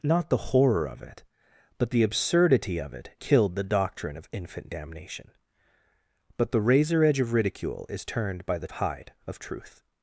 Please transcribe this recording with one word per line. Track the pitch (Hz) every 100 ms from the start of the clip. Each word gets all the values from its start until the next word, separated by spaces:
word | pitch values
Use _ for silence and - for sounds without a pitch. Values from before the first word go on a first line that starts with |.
Not | 147 139 -
the | 127 -
horror | 131 135 95 71
of | 58
it | 57 - - _ _ _ _ _
but | 123
the | 120
absurdity | 110 - - 170 175 135 - 82
of | 71
it | 62 - _
killed | - 135 101
the | 90
doctrine | 98 101 95 - 80 73
of | -
infant | 101 87 - -
damnation... | 80 76 82 - - - _ _ _ _ _ _ _ _ _ _
But | - 120
the | 117
razor | 107 135 151 165
edge | 156 139
of | 120
ridicule | 117 101 - 78 50 -
is | -
turned | - - 104 92
by | - 87
the | 78
hide | - 92 69 - _ -
of | -
truth. | - - - _ _ _